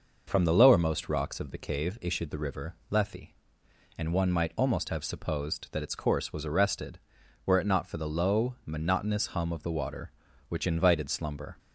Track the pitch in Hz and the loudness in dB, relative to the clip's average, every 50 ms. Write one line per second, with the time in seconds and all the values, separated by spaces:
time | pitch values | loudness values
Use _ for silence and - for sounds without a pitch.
0 | _ _ _ _ _ - - 95 90 82 85 95 123 135 113 87 82 80 78 - | _ _ _ _ _ 0 2 2 4 4 6 8 8 8 8 8 6 2 0 -2
1 | - - 76 73 69 71 - - 78 69 69 - - - 76 71 78 90 101 - | -2 -2 -2 -2 -2 -4 -4 -8 -8 -8 -8 -10 -4 -4 -2 0 0 -2 -2 -2
2 | - 87 - - 85 73 - 76 76 71 - 71 71 76 - _ _ _ 98 107 | -4 -4 -2 -2 -4 -4 -4 -4 -4 -4 -4 -6 -8 -8 -10 _ _ _ 0 0
3 | 101 - - - 73 - _ - _ _ _ _ _ _ _ _ _ _ _ - | 0 0 -6 -16 -16 -16 _ -20 _ _ _ _ _ _ _ _ _ _ _ -4
4 | 80 80 85 95 92 92 87 85 82 85 - - 127 135 110 80 - - 82 80 | -2 0 2 2 2 2 2 2 0 0 0 -2 0 0 0 -2 -2 -4 -6 -6
5 | - - - - - - 78 73 73 76 78 - - - - 78 73 - - - | -4 -6 -8 -6 -4 -4 -2 -2 -2 -6 -8 -10 -12 -8 -6 -6 -6 -6 -8 -2
6 | - 123 95 71 - - - 78 73 76 76 90 101 101 - - 73 71 - - | 0 0 0 0 -2 -6 -8 -6 -6 -2 2 2 2 2 0 -8 -8 -12 -12 -16
7 | _ _ _ - - - _ _ _ - 92 92 85 101 98 87 - - - 78 | _ _ _ -20 -20 -20 _ _ _ 2 2 2 2 2 0 0 0 -2 -6 -4
8 | 78 78 78 82 90 95 101 110 120 127 123 - _ - 78 78 80 90 92 - | -4 -2 0 0 2 2 2 2 0 -2 -4 -10 _ -8 -6 -4 0 0 0 0
9 | - 107 104 104 - - - 87 85 85 85 78 - 85 82 78 69 71 71 69 | 2 -2 -2 -2 -2 -2 -2 -2 -2 -2 -2 -4 -4 -2 -2 -2 -2 -4 -4 -8
10 | - - _ _ _ _ - - - _ 85 85 - 90 82 82 87 90 87 76 | -10 -12 _ _ _ _ -20 -20 -8 _ -6 -2 0 0 2 6 6 6 6 4
11 | 73 71 - - 80 73 73 71 71 67 - - _ _ | 0 -6 -6 -4 -4 -6 -6 -6 -10 -10 -12 -18 _ _